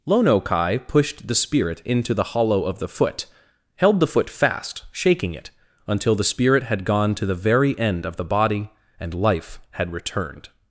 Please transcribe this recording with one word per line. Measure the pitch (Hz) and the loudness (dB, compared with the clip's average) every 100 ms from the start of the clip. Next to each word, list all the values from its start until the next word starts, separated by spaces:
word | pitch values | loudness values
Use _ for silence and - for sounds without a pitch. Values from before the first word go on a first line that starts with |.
Lono | - 220 208 104 | 2 2 6 4
kai | - 85 85 120 | 2 0 0 -2
pushed | - 147 147 - - | 2 2 2 -6 -4
the | |
spirit | 117 - 147 85 82 | -4 0 0 0 -4
into | - 123 117 | -2 -2 0
the | 104 95 | -2 0
hollow | 117 113 98 | 0 2 2
of | 85 - | 0 -4
the | 90 | -8
foot | - 113 - - _ _ _ _ - | 0 -2 -2 -14 _ _ _ _ 2
held | 190 202 | 2 4
the | |
foot | 160 117 - | 2 2 -2
fast, | - 135 - - - - | 0 -2 -2 -10 -14 -14
shaking | - 185 180 90 | -2 0 2 -2
it | 80 - _ _ _ - | -8 -14 _ _ _ -4
until | 101 117 | 0 2
the | 104 | 2
spirit | 101 - 127 135 | 0 0 2 2
had | 117 104 | 0 -4
gone | 92 104 104 | 0 0 0
to | 104 | 0
the | 98 | -2
very | 90 107 123 139 - | 0 2 2 2 0
end | 113 87 | -2 -2
of | 82 | -4
the | 82 | -8
body | 85 101 110 104 104 _ _ _ | -2 0 2 0 -6 _ _ _
and | 85 | -8
life | 87 107 85 - - - | 0 0 0 -4 -18 -14
had | - 87 | -6 -4
returned. | 85 - - 80 71 - _ _ | -4 -6 -6 -6 -12 -20 _ _